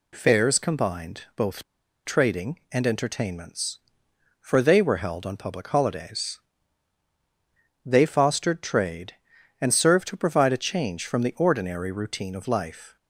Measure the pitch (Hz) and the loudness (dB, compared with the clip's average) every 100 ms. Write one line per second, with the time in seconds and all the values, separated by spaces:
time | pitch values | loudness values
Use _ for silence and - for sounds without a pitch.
0 | _ - - 110 120 - - 151 107 87 | _ 0 4 4 4 0 -2 -2 -2 -4
1 | 82 98 - - 104 - - _ _ _ | -12 -14 -16 -4 -4 -4 -18 _ _ _
2 | - - 127 90 98 175 _ 123 123 110 | -2 2 2 0 -6 -10 _ -2 0 -2
3 | 117 - 104 87 85 - - - _ _ | -6 -4 -6 -6 -12 -10 -10 -10 _ _
4 | _ _ _ _ - 135 127 196 175 95 | _ _ _ _ 0 2 6 6 4 0
5 | 95 85 95 98 101 92 - 147 127 87 | -2 -6 -6 -8 -8 -10 -2 0 0 -4
6 | 82 107 - - _ _ _ _ _ _ | -10 -10 -10 -10 _ _ _ _ _ _
7 | _ _ _ _ _ _ _ _ 127 127 | _ _ _ _ _ _ _ _ 2 4
8 | 151 - 143 - - 170 - 123 92 82 | 6 4 2 2 -4 -6 0 0 0 -6
9 | 92 _ _ _ _ _ 127 - 160 185 | -12 _ _ _ _ _ 0 4 4 4
10 | - - 175 151 135 131 - 185 120 85 | 0 -4 0 4 4 2 -2 -4 -4 -6
11 | - 123 120 - 175 131 92 87 92 95 | -4 -2 -2 0 0 2 -2 -4 -6 -6
12 | 104 - 95 95 123 113 82 - - _ | -6 -6 -8 -6 -2 -2 -2 -14 -20 _